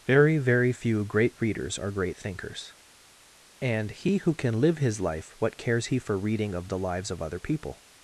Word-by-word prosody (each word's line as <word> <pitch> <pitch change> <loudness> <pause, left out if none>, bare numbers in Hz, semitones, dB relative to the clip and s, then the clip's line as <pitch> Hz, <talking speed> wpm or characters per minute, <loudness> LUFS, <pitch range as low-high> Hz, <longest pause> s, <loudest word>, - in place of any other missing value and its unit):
Very, 145 +4 +7
very 125 -2 +4
few 110 -4 0
great 105 +3 +2
readers 105 -4 -2
are 95 +2 -5
great 95 -3 -3
thinkers. - - -9 0.9
And 110 -5 -1
he 190 - +1
who 175 -4 +1
can 120 -6 -1
live 160 +1 +5
his 115 -8 0
life, 80 -3 -4
what - - -1
cares 115 -1 0
he 130 - +1
for 105 -5 -2
reading 105 0 -2
of 90 +1 -7
the 95 - -2
lives 95 +1 -3
of 90 - -7
other 85 +2 -6
people? 155 +9 -5
110 Hz, 195 wpm, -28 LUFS, 95-130 Hz, 0.9 s, Very